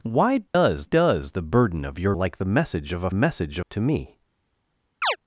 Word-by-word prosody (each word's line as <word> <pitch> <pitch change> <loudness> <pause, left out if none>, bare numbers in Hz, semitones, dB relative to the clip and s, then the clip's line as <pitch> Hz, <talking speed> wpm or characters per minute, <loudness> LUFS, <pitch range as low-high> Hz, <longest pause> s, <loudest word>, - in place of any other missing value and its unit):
Why 220 - +2
does 170 - +1
does 85 - +2
the 95 - -5
burden 85 - +1
of 70 0 -9
your 100 +2 0
like 95 -1 -3
the 95 - -4
message 90 - 0
of 90 +1 -7
a 95 - -1
message 95 - 0
to - - -5
me? - - -2
95 Hz, 170 wpm, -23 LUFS, -, -, Why